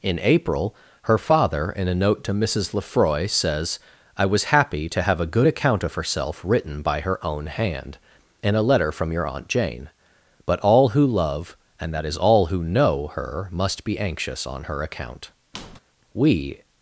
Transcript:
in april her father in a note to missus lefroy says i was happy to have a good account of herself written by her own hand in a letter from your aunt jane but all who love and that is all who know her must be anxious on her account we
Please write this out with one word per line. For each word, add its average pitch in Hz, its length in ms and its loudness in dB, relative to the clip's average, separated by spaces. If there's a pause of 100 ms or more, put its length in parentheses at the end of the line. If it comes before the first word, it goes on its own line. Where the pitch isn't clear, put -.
in 90 160 -2
april 98 560 2 (280)
her 110 140 4
father 95 540 2
in 95 160 -2
a 90 80 2
note 98 280 2
to 104 100 -2
missus 104 400 0
lefroy 92 540 2
says 80 500 -2 (400)
i 95 80 4
was 101 300 2
happy 80 340 2
to - 140 -2
have 87 180 2
a 85 80 -2
good 117 180 2
account 139 380 2
of 85 120 -4
herself 76 460 -4
written 85 400 -2
by 73 200 -2
her 92 200 -4
own 76 260 -4
hand 78 500 -6 (440)
in 104 140 2
a 110 60 4
letter 110 320 2
from 82 180 -4
your 82 160 -2
aunt 67 220 -10
jane 71 400 -2 (560)
but 87 160 0
all 120 280 6
who 139 160 4
love 85 520 -2 (240)
and 80 120 -6
that 78 120 -4
is 76 100 -4
all 101 300 6
who 87 180 -2
know 80 440 0
her 78 440 -8
must 95 320 -2
be 107 160 -4
anxious 85 480 -6
on 67 240 -8
her 73 100 -4
account - 500 -10 (840)
we 98 480 2 (200)